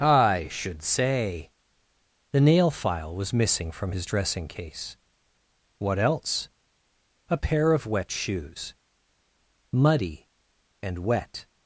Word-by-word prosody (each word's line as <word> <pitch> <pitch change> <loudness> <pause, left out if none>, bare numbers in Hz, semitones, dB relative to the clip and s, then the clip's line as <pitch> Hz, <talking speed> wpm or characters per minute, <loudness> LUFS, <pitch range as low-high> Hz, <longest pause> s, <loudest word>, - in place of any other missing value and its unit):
"I 130 - +5
should 85 -5 -7
say! 110 - 0 0.8
The 140 - +4
nail 165 +3 +7
file 85 - -4
was 95 +3 -5
missing 100 -8 +2
from 95 +3 -6
his 90 -1 -5
dressing 95 -5 -1
case." 80 0 -10 0.8
"What 100 -1 -1
else?" - - +1 0.8
"A - - +1
pair 155 +1 +2
of 145 -7 +1
wet 105 -3 -3
shoes 90 -9 -5 1.0
muddy 125 - +2 0.5
and 90 -3 -6
wet." 105 0 -3
100 Hz, 115 wpm, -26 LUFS, 90-130 Hz, 1.0 s, nail